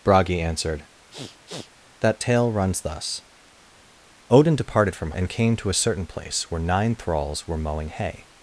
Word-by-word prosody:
Bragi 95 -3 +4
answered: 80 -2 -3 1.1
"That 110 -1 +1
tale 120 -1 +3
runs 95 -3 0
thus: - - -5 1.1
Odin 155 +1 +8
departed 105 -7 +1
from 80 - -7
and 90 +1 -3
came 115 +1 +2
to 105 -3 -4
a - - 0
certain 105 -6 +2
place 85 - -4
where 85 - -5
nine 95 +7 +1
thralls 75 -7 -4
were 80 -1 -5
mowing 75 0 -5
hay. - - -7
95 Hz, 150 wpm, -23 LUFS, 80-110 Hz, 1.1 s, Odin